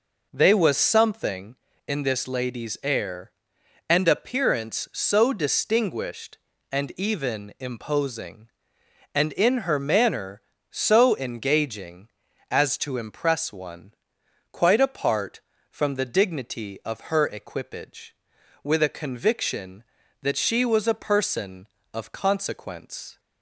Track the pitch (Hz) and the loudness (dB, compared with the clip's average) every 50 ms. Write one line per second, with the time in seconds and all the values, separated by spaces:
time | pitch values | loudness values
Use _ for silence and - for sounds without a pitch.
0 | _ _ _ _ _ _ - 131 151 185 214 202 170 147 135 - - - - 220 | _ _ _ _ _ _ 2 4 6 6 6 6 6 4 4 2 0 4 4 4
1 | 226 220 196 - - 110 98 92 95 107 123 _ _ _ _ _ _ - 143 147 | 4 4 0 -2 -4 -4 -4 -4 -8 -14 -18 _ _ _ _ _ _ -4 -4 0
2 | 139 135 131 127 - 131 127 123 127 127 123 120 117 110 - - - 143 143 123 | 0 0 -2 -2 -4 -4 -2 -2 -2 -2 -4 -4 -6 -8 -8 -6 -4 -2 -2 -2
3 | 104 95 90 90 92 - _ _ _ _ _ _ _ _ _ _ _ - 165 180 | -2 -4 -6 -10 -12 -16 _ _ _ _ _ _ _ _ _ _ _ 2 2 4
4 | 190 170 151 - _ - - 262 285 226 147 117 113 113 - - - _ - - | 4 2 2 2 _ -6 -4 0 0 0 0 0 -2 -6 -8 -10 -10 _ -8 -6
5 | - - 202 208 226 262 262 185 156 135 - - - - 220 240 226 180 135 113 | -2 2 4 6 6 4 4 0 0 0 0 -2 -2 0 0 0 0 0 -2 -2
6 | 98 90 87 - - - - _ _ _ _ _ _ _ - 139 143 131 - - | -4 -4 -6 -10 -14 -16 -18 _ _ _ _ _ _ _ -4 -4 -4 -4 -6 -4
7 | 196 214 220 160 135 127 113 104 104 101 - _ 135 127 120 110 - - 147 147 | -2 -2 -2 -2 -2 -4 -4 -4 -8 -12 -12 _ -8 -8 -8 -8 -4 -2 0 0
8 | 143 135 117 117 95 85 92 98 113 _ _ _ _ _ _ _ _ _ _ _ | 0 -2 -6 -8 -10 -10 -12 -16 -20 _ _ _ _ _ _ _ _ _ _ _
9 | _ _ _ 147 151 156 - - 208 247 262 247 175 165 156 139 139 143 165 208 | _ _ _ -2 -2 0 0 2 2 2 2 0 0 0 0 0 2 2 2 4
10 | 247 220 147 113 95 95 101 - _ _ _ _ _ _ - - - - 214 226 | 4 2 0 -2 -6 -8 -12 -14 _ _ _ _ _ _ -8 -4 2 6 6 6
11 | 247 254 220 - 135 123 120 117 110 131 147 156 151 135 110 107 92 85 87 90 | 8 6 4 0 -2 -6 -6 -4 0 2 2 2 2 -2 -6 -10 -10 -12 -14 -16
12 | 98 _ _ _ _ _ _ _ _ _ 127 139 147 139 - - - 147 131 123 | -20 _ _ _ _ _ _ _ _ _ 2 2 2 2 0 -4 -4 -4 -4 -4
13 | 110 107 - - - 165 165 - - - - 95 92 90 85 87 92 104 _ _ | -4 -6 -10 -2 0 0 0 0 -4 -10 -8 -10 -10 -10 -12 -14 -16 -20 _ _
14 | _ _ _ _ _ _ _ _ _ _ - - 175 170 202 226 269 254 - - | _ _ _ _ _ _ _ _ _ _ -2 2 4 4 6 4 2 0 0 -2
15 | - 131 110 107 101 92 - - _ _ _ _ _ _ _ - 147 143 139 127 | 0 0 2 0 -2 -6 -12 -20 _ _ _ _ _ _ _ -2 -2 -2 0 -2
16 | 131 123 113 180 202 185 170 143 117 _ - 120 107 101 98 - _ 113 113 - | -4 0 2 0 2 2 -2 -6 -6 _ -8 -8 -8 -8 -10 -10 _ -8 -8 -8
17 | - - 160 156 151 - 107 107 _ - - 135 127 _ - 90 - - - - | -6 0 2 2 2 2 -2 -10 _ -6 -6 -6 -6 _ -10 -12 -12 -12 -16 -18
18 | - - _ _ _ _ _ _ _ _ _ _ _ 147 156 160 151 147 - - | -18 -18 _ _ _ _ _ _ _ _ _ _ _ 0 2 4 4 2 0 -4
19 | 156 139 127 120 135 208 233 - - - - 107 95 92 92 101 _ _ _ _ | -6 -6 -6 0 0 0 0 0 -4 -4 -4 -6 -8 -10 -14 -18 _ _ _ _
20 | _ _ _ _ - 139 139 - - - 226 240 254 240 226 220 190 226 220 220 | _ _ _ _ -4 -2 -2 0 -2 0 2 2 2 2 2 2 2 0 -2 -2
21 | - - 208 202 - - - 117 104 95 95 92 98 _ _ _ _ _ - 113 | 0 2 2 2 2 0 -4 -4 -6 -6 -10 -16 -18 _ _ _ _ _ -8 -8
22 | - - - - - 190 202 190 - - 113 - - 104 90 82 - _ - - | -8 -8 -12 -2 0 0 0 0 -2 -8 -8 -8 -8 -10 -10 -10 -12 _ -14 -14
23 | - - - _ _ _ _ _ | -14 -16 -18 _ _ _ _ _